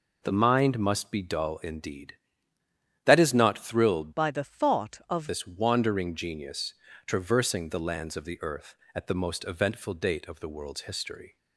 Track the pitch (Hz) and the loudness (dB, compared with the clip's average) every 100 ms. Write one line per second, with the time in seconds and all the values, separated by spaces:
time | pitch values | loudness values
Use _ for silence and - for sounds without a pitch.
0 | _ _ - 98 117 127 139 120 101 104 | _ _ -2 2 4 4 4 2 0 0
1 | - 107 87 80 78 78 82 80 76 71 | -2 -6 -4 -2 -2 -4 -8 -8 -10 -14
2 | 71 - _ _ _ _ _ _ _ _ | -18 -20 _ _ _ _ _ _ _ _
3 | - 151 156 120 113 101 - 113 113 85 | 6 8 8 6 6 4 -2 4 4 2
4 | 78 151 156 143 139 _ 294 175 104 - | -2 -4 -4 -4 -10 _ 0 0 -2 -14
5 | - 175 151 - - 90 113 120 113 98 | -4 -4 -4 -8 -8 0 4 4 4 0
6 | 87 78 85 78 69 - - _ - - | -2 -6 -8 -8 -10 -8 -10 _ -20 -18
7 | - 101 90 120 123 92 80 90 85 82 | -4 -4 2 2 2 -4 -4 -4 -4 -4
8 | 80 - 76 87 80 71 - _ _ - | -6 -8 -10 -8 -8 -8 -12 _ _ -12
9 | - 92 87 80 - 85 101 - - 82 | -4 -2 -2 -4 -8 -2 -2 -2 -10 -4
10 | 101 78 - 85 80 76 71 - - - | -2 -2 -6 -12 -10 -10 -10 -10 -10 -10
11 | - 82 - _ _ | -10 -12 -18 _ _